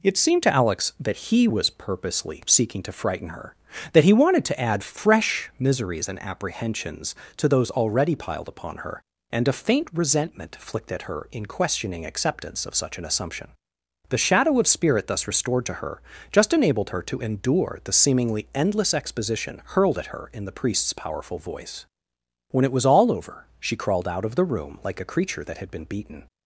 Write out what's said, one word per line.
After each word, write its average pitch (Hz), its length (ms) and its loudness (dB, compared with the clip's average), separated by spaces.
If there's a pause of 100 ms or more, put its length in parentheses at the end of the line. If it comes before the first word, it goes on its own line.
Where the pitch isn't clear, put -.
It 190 140 4
seemed 339 260 4
to 196 100 4
Alex 117 460 2
that - 300 -4
he 240 180 6
was 117 240 2
purposely - 760 -6
seeking - 380 2
to 101 80 -8
frighten 92 380 -4
her - 260 -14 (360)
that 156 120 8
he 196 100 8
wanted 320 300 6
to - 160 -4
add 107 220 2
fresh - 720 0 (100)
miseries 120 480 0
and 98 140 -10
apprehensions 92 920 -6 (220)
to 147 140 2
those 127 220 4
already 127 440 2
piled 80 320 -8
upon - 300 -10
her, - 240 -10 (280)
and 120 160 0
a 139 60 4
faint 277 400 0
resentment 156 680 -2
flicked - 320 -8
at 92 120 -6
her 78 300 -8
in 110 120 -8
questioning 95 640 -4
acceptance - 580 -6
of - 100 -12
such - 220 -4
an 87 80 -10
assumption. - 440 -6 (600)
The 131 80 0
shadow 254 420 4
of 226 80 2
spirit 123 420 2
thus 95 200 -4
restored 123 380 -2
to 85 80 -4
her, - 260 -10 (320)
just 220 220 6
enabled 147 360 2
her 90 140 -4
to - 180 -6
endure 110 640 0
the 98 100 -4
seemingly 120 600 2
endless 196 400 0
exposition 113 680 -4
hurled 190 340 2
at - 140 -10
her - 200 -12
in 107 120 -8
the 95 80 -8
priest's - 400 0
powerful 78 480 -8
voice. - 460 -12 (680)
When 131 120 4
it 131 80 0
was 131 140 2
all 185 240 8
over, - 380 -6 (100)
she - 160 -4
crawled 95 320 0
out 92 180 -4
of 113 120 -4
the 185 80 2
room 80 400 -4
like 95 160 -6
a 92 120 -8
creature - 300 -2
that 80 160 -8
had 95 140 -10
been 80 140 -10
beaten. 101 400 -10 (180)